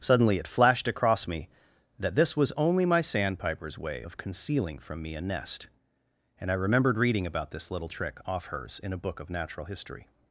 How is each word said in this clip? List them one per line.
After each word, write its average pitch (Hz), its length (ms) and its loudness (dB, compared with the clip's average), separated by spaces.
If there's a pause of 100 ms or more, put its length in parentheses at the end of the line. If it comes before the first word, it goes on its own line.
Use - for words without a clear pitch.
Suddenly 117 380 6
it 78 80 -6
flashed 123 400 4
across 113 400 2
me 80 200 -6 (520)
that 95 160 -2
this 156 200 4
was 143 220 4
only 175 280 4
my 170 160 4
sandpiper's 92 760 -2
way 76 260 -6
of 82 160 -12
concealing 95 640 -2
from 80 240 -8
me 80 120 -6
a 78 60 -6
nest; 90 460 -6 (760)
and 92 100 -4
I 92 40 2
remembered 113 420 2
reading 110 300 2
about 80 240 -4
this - 200 -8
little 82 180 -4
trick 80 400 -8
off 92 200 -6
hers 69 360 -8
in 95 100 -6
a 92 40 -4
book 90 220 -6
of 78 120 -12
natural 82 340 -6
history. - 420 -12 (240)